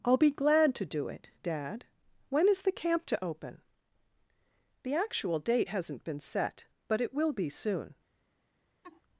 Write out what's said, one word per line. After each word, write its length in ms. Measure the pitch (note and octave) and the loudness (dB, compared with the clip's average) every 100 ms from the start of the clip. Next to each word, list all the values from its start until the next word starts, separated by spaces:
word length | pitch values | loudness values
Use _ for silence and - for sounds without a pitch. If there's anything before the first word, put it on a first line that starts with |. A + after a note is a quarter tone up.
"I'll 140 | - B3+ | 4 6
be 140 | D4+ | 4
glad 420 | C#4+ C#4+ D#4 D#4 | 4 4 6 4
to 100 | - | 2
do 240 | E3 D3+ C3 | -4 -4 -4
it, 200 | - - _ | -8 -14 _
Dad. 420 | F3 D#3 C#3+ A3 - _ _ - _ | -4 -4 -4 -8 -12 _ _ -20 _
When 200 | C#4 F#4+ | 2 2
is 140 | G4 | 4
the 80 | - | 0
camp 340 | - E4 E4+ | -2 -2 -2
to 180 | - - | 0 -2
open?" 380 | F3+ D#3 C3 - _ _ _ _ _ _ _ _ _ _ _ _ | -2 -6 -10 -12 _ _ _ _ _ _ _ _ _ _ _ _
"The 140 | B3+ | -2
actual 420 | D4 A4 - F#3 D#3+ | -2 0 -2 -2 0
date 320 | A3+ B3 - | 2 2 2
hasn't 380 | F#3+ E3 C#3 | -2 -4 -8
been 160 | - D3 | -6 -8
set, 460 | - G3+ D3+ - - _ _ | -4 -2 -2 -4 -20 _ _
but 140 | G#3+ | -2
it 120 | A#3+ | 0
will 200 | C4+ D#4 | 0 -2
be 160 | A#3+ D#3 | 0 -4
soon. 460 | - G#3+ F#3 F#2 - _ _ _ _ _ _ _ _ F4 D#4+ _ | -4 -2 -2 -6 -14 _ _ _ _ _ _ _ _ -20 _ _